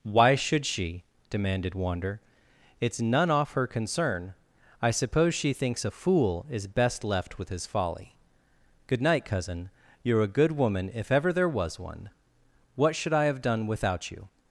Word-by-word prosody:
"Why 115 +4 +7
should 140 +2 +1
she?" 90 -7 -3 0.3
demanded 95 -2 -2
Wander. 95 +2 -4 0.6
"It's 120 0 -2
none 125 +10 +3
off 145 -1 +2
her 130 -2 0
concern. 110 - -2 0.5
I 120 - +4
suppose 155 +8 +2
she 155 -5 +1
thinks 125 -3 -3
a 105 - -2
fool 135 - +1
is 105 -4 -5
best 120 +5 0
left 100 -4 -3
with - - -9
his - - -6
folly. - - -4 0.7
Good 130 -2 0
night, 155 -2 +3
cousin. 90 -2 -5 0.3
You're 115 -3 +3
a 105 +5 -2
good 160 +2 +6
woman 100 -10 0
if 110 +1 -6
ever 145 +7 +4
there 180 0 +2
was 85 - -3
one. 95 +3 -13 0.6
What 155 +4 +3
should 160 0 -2
I 150 -1 +4
have 140 -3 0
done 115 -3 0
without 100 -6 -2
you?" - - -16
115 Hz, 170 wpm, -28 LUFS, 95-145 Hz, 0.7 s, Why